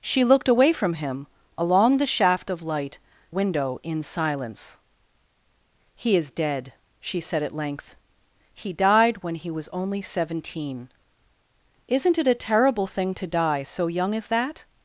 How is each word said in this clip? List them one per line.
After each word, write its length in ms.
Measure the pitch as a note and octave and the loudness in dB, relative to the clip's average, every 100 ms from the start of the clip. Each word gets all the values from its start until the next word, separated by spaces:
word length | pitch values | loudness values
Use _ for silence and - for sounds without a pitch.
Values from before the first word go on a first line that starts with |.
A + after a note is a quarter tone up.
She 220 | - C4 | -2 2
looked 260 | A#3+ C4+ C4 | 6 4 6
away 240 | A#3+ C#4 | 4 4
from 220 | D#4+ F#3 | 4 -2
him 320 | D#3+ D3 C3+ C#3 _ _ - | -2 -4 -6 -10 _ _ -4
along 400 | E3+ F3+ A#3 C4+ | 2 4 4 4
the 100 | C#4 | 0
shaft 420 | - F#3+ F3+ - | 2 2 2 -4
of 140 | F3 | -8
light 340 | D#3+ D3+ C#3+ - _ _ _ | -4 -4 -6 -10 _ _ _
window 500 | F3+ G3 D#3 C3+ B2+ | -2 0 0 -2 -4
in 180 | D#3+ D#3 | -6 -6
silence. 760 | D3+ - D#3 C#3+ A#2+ A2 - - _ _ _ _ _ _ _ _ _ _ _ | -4 -2 -2 -2 -6 -10 -18 -20 _ _ _ _ _ _ _ _ _ _ _
"He 220 | _ A#3 F#3 | _ 2 2
is 160 | C#3+ | 2
dead," 420 | - D3+ C#3 B2+ _ _ _ | -4 -2 -2 -8 _ _ _
she 200 | - F3+ | -8 -6
said 240 | - D#3+ | -4 -4
at 120 | D3+ D3+ | -4 -4
length. 400 | D3 C#3+ - - _ _ _ _ _ - | -6 -8 -14 -20 _ _ _ _ _ -10
"He 180 | G#3 | -10
died 480 | E3 G3 G#3+ A#3 A3+ | 2 4 6 4 2
when 140 | F3 E3 | -6 -6
he 160 | F3 | -6
was 160 | D#3+ D3+ | -6 -6
only 340 | F3+ F#3+ G3+ | -6 -4 -4
seventeen. 880 | F#3+ - D#3+ E3 - E3 D3 B2+ B2 _ _ _ _ _ _ _ _ _ _ | -4 -4 -2 -4 -6 -6 -6 -8 -12 _ _ _ _ _ _ _ _ _ _
Isn't 320 | C4 F4+ E4 | 0 2 2
it 80 | C4 | 2
a 160 | A#3+ | 0
terrible 460 | - A3 C4+ A3 F#3+ | 2 4 4 2 -2
thing 260 | - F#3+ | -2 -2
to 140 | F#3 F3 | -4 -2
die 340 | E3+ E3 C#3+ | 0 0 0
so 240 | C#3 - E3+ | -4 -4 -2
young 300 | E3+ F#3 A3 | 0 -2 -2
as 140 | - | -2
that?" 360 | A3+ C4 E4 - _ | -2 -2 -8 -20 _